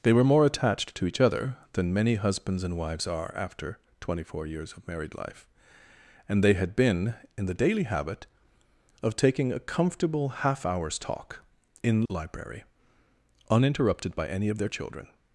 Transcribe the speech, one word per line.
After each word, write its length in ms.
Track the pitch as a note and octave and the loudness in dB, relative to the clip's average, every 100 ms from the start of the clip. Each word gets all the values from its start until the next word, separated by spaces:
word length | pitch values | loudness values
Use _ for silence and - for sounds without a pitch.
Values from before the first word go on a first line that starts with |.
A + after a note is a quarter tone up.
They 100 | A#2 | 6
were 100 | A#2 | 6
more 220 | C3 D3 | 8 6
attached 500 | D3 - B2 G2 - | 6 4 0 0 -4
to 100 | - | -4
each 160 | F2+ - | -4 2
other 340 | B2+ - B2+ B2+ _ | 2 2 -6 -8 _
than 200 | - F2+ | -2 0
many 220 | G2 A2 | 2 2
husbands 480 | A2 G#2 G2 - F#2 | 2 0 0 -4 -4
and 140 | F#2 E2+ | -4 -4
wives 280 | D#2+ D#2+ | -4 -4
are 260 | F2 E2 - | -4 -4 -6
after 440 | - F#2+ - D2 - _ _ | -8 -8 -8 -10 -10 _ _
twenty 240 | - E2+ | -6 -6
four 240 | D#2+ E2+ D#2 | -6 -8 -8
years 260 | D#2 D#2+ | -8 -10
of 140 | - - | -12 -10
married 260 | E2+ D#2 | -8 -8
life; 340 | - - - - _ _ - - - - - - | -8 -12 -12 -20 _ _ -20 -20 -20 -20 -20 -2
and 160 | G#2 | 4
they 120 | G2+ | 6
had 200 | F#2+ F#2 | 4 2
been 380 | G#2 B2+ F2 G#2 - - - | 2 2 2 -2 -6 -12 -6
in 80 | |
the 160 | F#2+ F2+ | -4 0
daily 220 | C#3+ G#3+ | 0 2
habit 420 | C3 F2+ D2 G2+ - _ _ _ _ _ _ _ | -2 -2 -4 -8 -14 _ _ _ _ _ _ _
of 120 | A2+ | -4
taking 360 | - C3+ C3+ C3 | 2 2 4 -2
a 80 | - | -2
comfortable 680 | - - F3 - E3+ D#3 C#3 | -4 0 0 0 -2 0 -4
half 360 | - C#3 C3+ | 0 -2 0
hour's 320 | F2 F2+ D#2 - | -2 -2 -2 -6
talk 440 | - - - - _ _ _ - | -6 -8 -10 -18 _ _ _ -4
in 240 | A#2+ A2 A2+ | 2 2 2
Library, 540 | F2 D#2+ - - - - _ _ _ _ _ _ _ _ | -4 -8 -12 -12 -14 -18 _ _ _ _ _ _ _ _
uninterrupted 640 | A2 C3+ C#3+ A#2+ F2 F#2+ | 4 4 4 2 2 -4
by 120 | - C#2+ | -4 -4
any 220 | F#2+ G#2 | -2 -2
of 80 | G#2 | 0
their 160 | G2 | -4
children. 340 | - - C#2 - _ _ | -4 -10 -12 -18 _ _